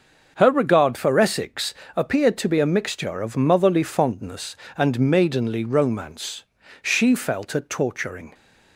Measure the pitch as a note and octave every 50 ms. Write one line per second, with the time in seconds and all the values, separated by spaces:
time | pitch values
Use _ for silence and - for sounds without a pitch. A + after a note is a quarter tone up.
0 | _ _ _ _ _ _ _ - G3 B3+ C4+ C#4+ G#3+ C#3+ F3 D#3+ D3 C3+ B2 -
1 | - D3 C3 E3 A3 G#3 - - G2+ - _ - - - - - - - - -
2 | D#3+ - - C#4+ D4 B3 F3+ - - F3+ E3 D#3 D3 D3+ E3+ G#3 G3+ - - -
3 | - G2 E2+ F#2 G#2 A2+ A#2 C3 C3 D3 F3+ F#3 F#3 G3 F3 D#3+ - - - -
4 | D3+ C3 G2+ G2+ A#2+ - - - - - - _ - - - - C#3+ C#3+ B2 A#2+
5 | C3 C3+ D#3+ F#3 F3+ E3 C3+ C3 A#2 A2+ A2 A#2 A2+ A2+ C3 D3 D3 B2+ A2+ G2+
6 | E2+ D#2 D#2+ - - - - - _ _ _ _ _ - - - - - - -
7 | A3+ B3 B3 - - - A2+ F#2+ G#2+ - - D3 D3 _ - - C#3+ B2 - -
8 | - - F2+ F#2 - D#2 - _ _ _ _ _ _ _ _